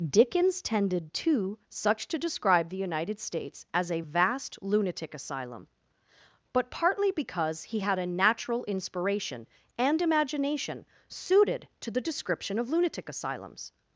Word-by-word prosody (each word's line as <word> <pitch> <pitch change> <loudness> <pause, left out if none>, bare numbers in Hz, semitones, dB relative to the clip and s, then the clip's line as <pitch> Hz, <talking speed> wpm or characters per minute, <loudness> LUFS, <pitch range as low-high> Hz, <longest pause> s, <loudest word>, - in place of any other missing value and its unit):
Dickens 355 - +5
tended 185 -7 0
too 215 - +1
such 215 +1 0
to 325 - -2
describe 190 - +3
the 190 - -7
United 190 +2 -3
States 170 -6 -6
as 175 0 0
a 165 -1 -1
vast 175 - +1
lunatic 195 -6 -1
asylum; 130 -5 -8 0.9
but 250 0 +1
partly 390 +6 +2
because 165 - -3
he 225 - -4
had 195 -1 +1
a 180 - -1
natural 220 +7 +2
inspiration 190 - -3 0.3
and 285 +7 +3
imagination 300 -3 0 0.2
suited 400 +3 +3
to - - -5
the 250 +3 -1
description 205 - -2
of 240 +1 -2
lunatic 340 +2 0
asylums. - - -7
210 Hz, 135 wpm, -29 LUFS, 180-290 Hz, 0.9 s, Dickens